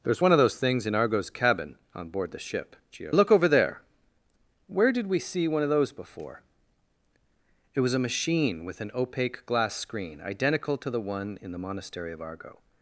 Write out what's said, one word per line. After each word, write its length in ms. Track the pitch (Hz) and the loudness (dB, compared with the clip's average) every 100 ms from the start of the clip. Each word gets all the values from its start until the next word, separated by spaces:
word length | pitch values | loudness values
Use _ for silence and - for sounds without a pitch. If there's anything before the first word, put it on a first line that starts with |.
"There's 200 | - 113 | -2 2
one 100 | 185 | 6
of 80 | 165 | 6
those 160 | 120 | 6
things 320 | - 127 127 107 | 4 0 0 0
in 80 | |
Argo's 340 | 107 113 107 92 | 0 2 0 -2
cabin 460 | - 123 98 76 - _ | 0 2 2 -2 -14 _
on 160 | 95 85 | -14 -8
board 220 | 95 87 | -6 -6
the 80 | - | -8
ship," 380 | - 98 - - _ | -6 -6 -6 -20 _
Geo 260 | - 82 | -14 0
look 160 | 165 202 | 2 6
over 160 | 208 170 | 6 8
there. 340 | 143 73 - _ _ _ _ _ _ _ _ - | 6 4 -2 _ _ _ _ _ _ _ _ -6
Where 240 | 180 240 | 2 2
did 160 | 247 202 | 2 -2
we 120 | 185 | -4
see 280 | - 180 165 | -2 -2 0
one 160 | 151 | 0
of 60 | 147 | 2
those 240 | 147 139 | 2 0
before?" 500 | - 87 - 73 - _ _ _ _ _ _ _ _ _ _ _ _ _ | -4 -16 -14 -14 -14 _ _ _ _ _ _ _ _ _ _ _ _ _
It 60 | 135 | -2
was 140 | 127 | 0
a 60 | 131 | 2
machine 640 | 123 - - 165 139 82 | 0 -2 0 2 0 -2
with 160 | 85 - | -8 -8
an 100 | 107 | -8
opaque 520 | 127 127 131 123 123 | -4 -4 -2 -4 -4
glass 320 | - 120 110 - | -2 0 0 -4
screen, 440 | - 110 87 73 | -8 -8 -8 -10
identical 560 | 87 101 135 156 - 143 | -10 -2 0 0 -2 -4
to 120 | 135 | -2
the 100 | 117 | -4
one 380 | 101 98 101 101 | -4 -4 -6 -8
in 120 | 95 | -10
the 40 | 87 | -8
monastery 540 | 95 98 - 90 85 | -6 -8 -8 -10 -8
of 100 | 80 | -8
Argo. 380 | 80 80 - - _ _ | -12 -12 -16 -20 _ _